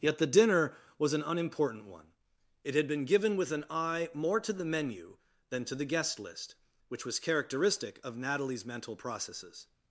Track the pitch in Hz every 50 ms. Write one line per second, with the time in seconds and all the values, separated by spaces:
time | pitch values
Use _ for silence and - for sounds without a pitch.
0 | - 151 151 - 160 143 127 196 226 226 190 170 156 139 - - - - _ _
1 | 151 147 151 151 151 151 165 170 170 160 - - 151 131 110 107 107 101 92 80
2 | 78 80 _ _ _ _ _ _ _ _ _ _ _ 143 131 147 156 135 151 147
3 | 135 123 190 202 202 214 208 190 180 127 156 147 147 - 156 160 165 165 165 165
4 | 170 165 - 147 156 165 202 220 - - 202 185 175 160 160 156 151 131 107 90
5 | 82 90 95 _ _ _ _ _ _ _ 131 123 120 117 131 135 147 131 160 165
6 | 151 - - - 101 87 82 - - - - _ _ _ _ _ _ _ 127 -
7 | - 123 113 - - 165 165 151 135 - 131 139 175 202 190 - 131 104 - -
8 | - 127 117 120 131 135 143 143 139 131 127 113 101 120 120 117 - - 110 -
9 | - 123 113 101 - - 90 - - 87 - - - _ _ _ _ _